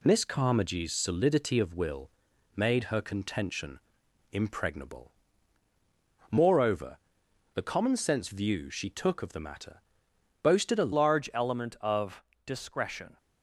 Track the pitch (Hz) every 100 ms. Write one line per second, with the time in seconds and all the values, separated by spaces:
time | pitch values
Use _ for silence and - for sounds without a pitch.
0 | 143 220 - - 131 117 90 90 82 -
1 | - 87 131 147 - 123 92 85 82 69
2 | 67 _ _ _ _ - 110 123 113 110
3 | - 101 95 - 95 - 73 65 _ _
4 | _ _ _ 101 104 - 87 78 69 62
5 | 60 _ _ _ _ _ _ _ _ _
6 | _ _ _ 110 175 170 117 90 65 67
7 | _ _ _ _ _ - - 180 240 254
8 | - 139 98 98 104 95 71 - 101 -
9 | 185 180 98 80 78 71 - - _ _
10 | _ _ _ _ 147 190 - 214 143 147
11 | 151 156 - 120 123 123 120 - 107 104
12 | 101 - _ _ - 131 - 143 107 -
13 | 87 - _ _